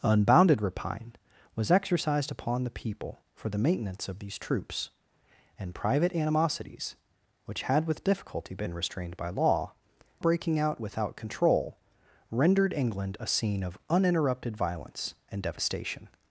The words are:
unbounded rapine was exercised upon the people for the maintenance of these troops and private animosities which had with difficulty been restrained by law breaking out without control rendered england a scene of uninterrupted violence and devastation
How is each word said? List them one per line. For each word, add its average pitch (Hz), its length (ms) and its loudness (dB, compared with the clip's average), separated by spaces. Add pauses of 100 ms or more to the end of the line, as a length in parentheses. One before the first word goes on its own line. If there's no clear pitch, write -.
unbounded 117 600 6
rapine 101 500 -4 (420)
was 110 140 0
exercised 160 640 2
upon 123 320 -2
the 123 80 -2
people - 480 -6 (160)
for - 140 -6
the 101 100 -2
maintenance 110 500 0
of 95 80 -8
these 101 220 -10
troops - 500 -4 (720)
and 90 160 -6
private 143 400 2
animosities 156 800 -2 (500)
which - 180 -6
had 151 220 2
with 160 180 -4
difficulty - 520 -2
been 87 180 -4
restrained 85 420 -6
by 87 140 -4
law 98 440 0 (440)
breaking 165 400 0
out 151 220 0
without 107 380 -4
control 110 640 0 (520)
rendered 180 420 4
england 98 460 -2
a 117 80 -6
scene 101 380 -2
of 90 120 -4 (140)
uninterrupted 151 680 2
violence 87 580 -4 (180)
and 101 100 -4
devastation - 680 -6 (220)